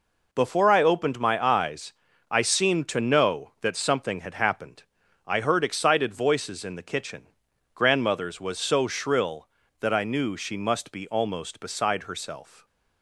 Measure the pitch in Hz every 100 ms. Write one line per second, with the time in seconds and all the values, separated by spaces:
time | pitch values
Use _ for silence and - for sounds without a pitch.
0 | _ _ _ - 123 175 208 196 156 170
1 | 151 120 117 110 123 113 82 78 - _
2 | _ _ _ 117 117 - 190 170 147 123
3 | 117 147 113 78 - _ 110 - - 139
4 | 120 92 85 98 110 - 69 - _ _
5 | _ _ - 107 120 180 139 - 156 156
6 | 127 98 135 147 - 92 98 90 - 139
7 | - 76 _ _ _ _ _ - 127 135
8 | 113 95 90 - 95 90 - 143 127 -
9 | 139 135 90 78 _ _ _ _ 110 107
10 | 104 139 127 92 - 101 104 117 - 95
11 | 95 110 110 90 78 - 90 - 107 101
12 | - 85 - 69 - - _ _ _ _